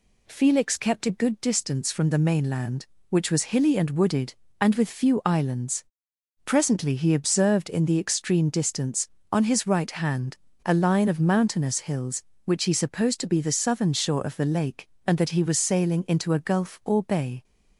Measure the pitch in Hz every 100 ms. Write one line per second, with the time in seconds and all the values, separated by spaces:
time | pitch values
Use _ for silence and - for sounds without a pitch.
0 | _ _ _ - 277 277 247 - 214 226
1 | 233 190 240 220 247 226 - 135 - -
2 | 156 151 160 160 139 131 123 131 - -
3 | _ 175 - 156 - 240 302 233 156 147
4 | 196 143 127 - - _ 208 214 220 -
5 | 262 240 180 170 135 127 123 - _ _
6 | _ _ _ _ - 269 302 202 147 131
7 | 160 156 147 - 196 208 - 170 160 165
8 | - - - 175 156 165 151 - 131 -
9 | - - _ 208 220 247 196 185 156 160
10 | 160 131 127 - - _ - 170 180 190
11 | 208 160 160 202 220 - 139 - - 139
12 | 127 - - - - 175 - 165 165 -
13 | 233 240 180 165 151 - - 233 190 143
14 | - 143 - - 147 165 143 - - -
15 | - 170 165 170 165 156 - 185 175 170
16 | 180 165 170 160 156 185 180 - - 214
17 | 196 180 131 127 _ _ _